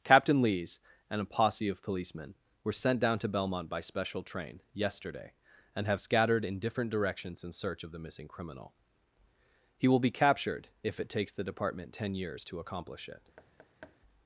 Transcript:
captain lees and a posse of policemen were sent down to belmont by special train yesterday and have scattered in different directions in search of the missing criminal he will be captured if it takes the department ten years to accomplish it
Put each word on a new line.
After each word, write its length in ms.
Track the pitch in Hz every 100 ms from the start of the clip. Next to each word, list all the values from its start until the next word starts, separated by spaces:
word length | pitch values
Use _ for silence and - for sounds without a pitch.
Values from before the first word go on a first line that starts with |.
captain 380 | - 135 147 143
lees 380 | 117 92 85 - _ - _
and 120 | 107
a 40 |
posse 420 | 101 - 110 - 104
of 160 | 92
policemen 500 | - 92 90 80 71 - _ _
were 80 | 110
sent 280 | - 131 123
down 200 | 113 113
to 80 | 107
belmont 420 | 98 98 92 82
by 120 | 85
special 420 | - 98 95 -
train 380 | - 98 73 60 _
yesterday 600 | 98 101 - 87 71 - _ _ - _
and 100 | -
have 160 | 104 101
scattered 460 | - 113 113 113 101
in 140 | 95
different 300 | 113 - 117
directions 540 | 107 98 90 95 85
in 80 | 87
search 320 | - 98 85
of 80 | 85
the 80 | 82
missing 280 | 80 - 76
criminal 460 | - 85 67 50 _ _ _ _ _ _ _ _ _ _ _
he 100 | 131
will 120 | 127
be 120 | 127
captured 580 | - 143 135 104 76 - _
if 160 | 107 90
it 100 | -
takes 220 | 110 98
the 120 | -
department 500 | 95 - 101 90 76
ten 220 | - 104 95
years 280 | 87 - -
to 140 | 87
accomplish 500 | - 92 80 65 -
it 140 | - _ - _ _ - _ - _ _ _